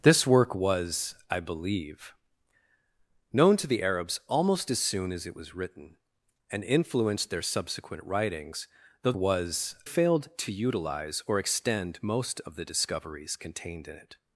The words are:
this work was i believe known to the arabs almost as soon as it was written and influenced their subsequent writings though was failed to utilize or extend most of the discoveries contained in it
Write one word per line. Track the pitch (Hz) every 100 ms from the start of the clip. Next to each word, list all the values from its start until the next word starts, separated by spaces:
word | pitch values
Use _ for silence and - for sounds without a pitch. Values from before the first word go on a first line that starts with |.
this | 151 160
work | 135 127 120
was | 95 95 92 87 80 - - _
i | 90
believe | 85 80 90 101 76 73 - _ _ _ _ _ _ _ _ _ _ _ _
known | 117 175 202
to | 147
the | 117
arabs | 92 90 85 - -
almost | 135 190 185 -
as | 123
soon | - 98 92
as | 90 82
it |
was | 80 80
written | 87 92 - 73 - _ _ _ _ _
and | 104
influenced | 101 143 170 127 110 104 -
their | 87
subsequent | - 107 87 - - 80
writings | 85 98 107 80 73 - - _ - _
though | 127 107
was | 95 92 87 82 - -
failed | - - 170 165 - -
to | -
utilize | 98 123 107 78 71 78 - -
or | 101
extend | - - 120 107 90 -
most | 107 120 123 -
of | - 82
the | 82
discoveries | 82 - 82 82 76 76 -
contained | 78 82 87 85 78
in | 76
it | - - _